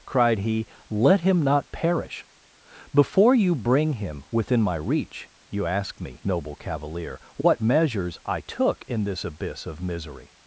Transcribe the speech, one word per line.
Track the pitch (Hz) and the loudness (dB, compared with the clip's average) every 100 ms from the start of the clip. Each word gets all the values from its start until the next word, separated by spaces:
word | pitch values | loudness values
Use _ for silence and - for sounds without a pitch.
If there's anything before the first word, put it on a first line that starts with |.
cried | - 127 120 110 | -2 2 2 2
he, | 110 110 110 - - | 0 -2 -4 -14 -6
"let | 107 127 190 | 2 4 4
him | 175 180 | 4 2
not | 139 143 - | 4 2 0
perish, | - 165 170 - - - _ _ _ - - - | -4 0 0 -4 -12 -16 _ _ _ -20 -20 0
before | 143 139 - 220 | 2 4 4 6
you | 262 185 | 6 2
bring | 151 107 135 156 | 2 2 2 2
him | 120 92 73 - | -2 -6 -8 -4
within | 113 107 123 | -2 2 2
my | 101 | 2
reach. | 82 82 151 92 - - _ _ | 0 -2 -2 -4 -12 -18 _ _
You | 101 | -4
ask | 85 95 98 - | 0 0 -2 -8
me, | 78 64 | -10 -6
noble | 95 87 76 | -2 -2 -4
cavalier, | 71 95 78 76 85 78 65 - - | -10 -8 -6 -6 -6 -8 -10 -14 0
what | 175 - | 2 2
measures | 107 139 165 107 87 - | 2 2 2 0 -4 -6
I | - 87 | -6 -6
took | - - 254 110 - | -6 -2 -2 -2 -4
in | 113 101 | -2 -2
this | 92 | -4
abyss | 92 76 90 73 90 | -8 -6 -8 -8 -10
of | 80 | -8
misery? | 90 85 80 67 62 _ | -6 -6 -8 -14 -18 _